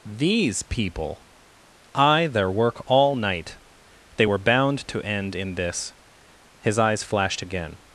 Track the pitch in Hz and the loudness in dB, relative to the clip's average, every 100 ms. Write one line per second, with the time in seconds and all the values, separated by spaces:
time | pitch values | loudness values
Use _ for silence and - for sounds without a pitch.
0 | 107 107 160 226 156 - - - 98 - | -14 -2 0 2 0 -2 -6 -4 -4 -4
1 | 76 78 - _ _ _ - _ - - | -8 -8 -16 _ _ _ -20 _ -8 2
2 | 143 156 165 113 95 98 117 - - 131 | 4 4 2 0 2 2 0 0 2 4
3 | 143 135 104 87 - - - - - - | 4 2 -2 -4 -8 -18 -20 -20 -20 -20
4 | - - 107 101 98 127 139 143 - 107 | -16 0 2 4 4 4 2 -2 -6 -6
5 | 104 104 98 92 95 90 87 - - - | -4 -4 -4 -6 -6 -4 -4 -4 -12 -16
6 | - - - - - - 117 107 110 107 | -20 -20 -20 -20 -20 -4 -2 2 2 0
7 | - 104 98 - 90 92 78 - - | -2 -2 -2 -4 -6 -8 -8 -12 -20